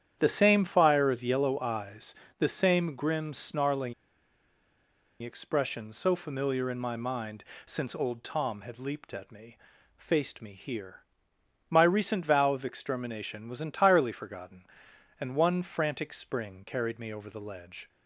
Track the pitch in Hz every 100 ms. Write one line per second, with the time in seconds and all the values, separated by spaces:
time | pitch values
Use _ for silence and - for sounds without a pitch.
0 | _ _ 156 - 208 208 185 185 160 147
1 | 139 123 120 131 143 135 123 110 101 104
2 | - - - _ 147 - 190 180 170 131
3 | 175 160 156 139 - 151 143 139 127 120
4 | _ _ _ _ _ _ _ _ _ _
5 | _ _ 120 - - 147 131 - 107 113
6 | 185 180 - 135 139 131 127 123 123 117
7 | 123 127 110 107 - - - - 131 160
8 | 131 120 - 156 131 104 104 113 135 147
9 | - 101 95 104 117 - - _ _ _
10 | - 160 135 - 110 95 - 113 95 -
11 | _ _ _ _ _ _ _ 165 170 202
12 | 202 208 156 143 143 135 131 - - 127
13 | 120 110 - 107 113 123 156 - 196 180
14 | 123 - 101 95 90 92 - - - -
15 | _ _ 131 139 170 180 175 - 151 139
16 | 147 - - 127 104 95 98 131 117 110
17 | 113 107 104 107 104 95 87 - - _